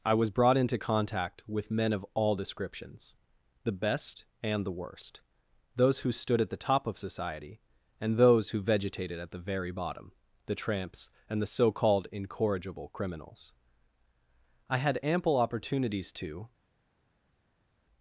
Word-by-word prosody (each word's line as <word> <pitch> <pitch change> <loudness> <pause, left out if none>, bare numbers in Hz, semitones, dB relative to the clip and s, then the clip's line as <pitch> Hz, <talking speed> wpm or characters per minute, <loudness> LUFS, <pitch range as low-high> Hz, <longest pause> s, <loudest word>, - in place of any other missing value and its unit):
I 110 0 +4
was 110 -1 +3
brought 125 +5 +6
into 125 -3 +2
contact 105 -5 -1
with 105 0 -5
men 110 0 +2
of 100 -1 -2
all 105 -1 +3
descriptions: 100 -1 -8 0.5
the - - 0
best 95 - -2 0.2
and 105 -2 -1
the 95 - -3
worst; 90 0 -10 0.6
those 130 +1 +5
who 125 -2 0
stood 120 0 +1
at 110 - +2
the - - -7
top 135 -2 +2
of 110 - -4
society 75 -1 -7 0.4
and 110 +1 0
those 120 -3 +8
who 110 -2 -1
vegetated 95 -4 -1
at 85 -1 -10
the 90 - -9
very 90 0 -4
bottom 90 -1 -7 0.3
the - - -2
tramps 95 -5 -3 0.2
and 105 -1 -2
the 105 - -1
so 115 -4 +5
called 100 -4 +3
incorrigible 100 -2 -3
criminals. 85 -7 -8 1.2
I 130 - +2
had 140 0 +1
ample 165 0 +3
opportunities 115 -3 0
to 105 +9 -8
105 Hz, 145 wpm, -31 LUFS, 95-120 Hz, 1.2 s, those